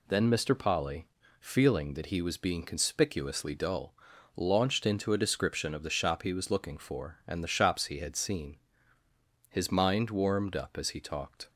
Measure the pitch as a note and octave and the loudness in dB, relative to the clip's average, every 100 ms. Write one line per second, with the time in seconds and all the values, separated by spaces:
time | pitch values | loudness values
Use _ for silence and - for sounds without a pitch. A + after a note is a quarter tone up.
0 | _ G2 A#2 A#2 - A#2+ G#2 E2+ C#2 E2 | _ 4 4 4 2 2 2 0 -2 -6
1 | - _ _ _ - - C3+ F#2+ D2 C#2 | -12 _ _ _ -2 4 6 4 -2 -6
2 | D#2 F#2 F2 E2 F#2+ E2+ - - - - | -2 -2 -2 -2 -2 -2 -6 -2 -2 2
3 | D3+ - C#2 - D2+ D2 E2 F2+ C2 _ | 2 2 -4 -6 -6 -4 -2 -2 -6 _
4 | - - - - F2 G2+ B2+ - G#2+ G#2 | -20 -20 -16 -4 4 4 4 2 0 0
5 | - G#2 - - F#2 - D#2 D2+ D#2 - | 0 2 2 2 0 0 -6 -6 -4 0
6 | F2 D#2+ G2 F#2 - G2 - D2 - C2+ | 0 0 -2 -4 -2 -2 -2 -12 -8 -8
7 | C#2 - - E2+ E2 - G2 - - D2 | -8 -14 -8 -6 -4 4 4 4 -4 -6
8 | D2 - - F#2 D2 D2 _ _ _ _ | -6 -6 -4 -4 -6 -14 _ _ _ _
9 | _ _ _ _ _ F#2+ F2+ F#2+ F#2+ G2+ | _ _ _ _ _ -4 0 2 4 2
10 | A#2 G#2 G2 G2 G2+ - C2 - - D2+ | 0 0 2 0 -2 -4 -6 -6 -6 -6
11 | - D2 D2 _ - | -8 -8 -8 _ -20